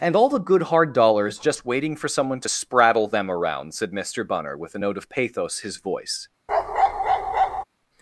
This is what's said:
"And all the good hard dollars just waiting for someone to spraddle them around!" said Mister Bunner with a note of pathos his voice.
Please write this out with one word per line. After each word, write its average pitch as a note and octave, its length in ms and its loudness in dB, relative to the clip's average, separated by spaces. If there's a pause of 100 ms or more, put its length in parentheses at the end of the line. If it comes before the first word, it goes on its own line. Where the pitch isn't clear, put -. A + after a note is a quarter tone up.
"And E3+ 140 0
all A#3 140 6
the C4+ 100 0
good F3+ 240 2
hard E3 300 2
dollars G#2+ 440 4
just - 260 -2
waiting C#3 320 -2
for D#3 120 -8
someone C3+ 320 -2
to C3+ 100 -6
spraddle A2+ 640 4
them G2 200 -2
around!" D#2 420 -2
said G2 220 -6
Mister G2+ 300 -6
Bunner D#2 300 -4
with D#2+ 200 -12
a G2+ 100 -6
note G2+ 140 -2
of F#2+ 120 -12
pathos G#2+ 520 -4
his G2 160 -10
voice. - 500 -8 (1700)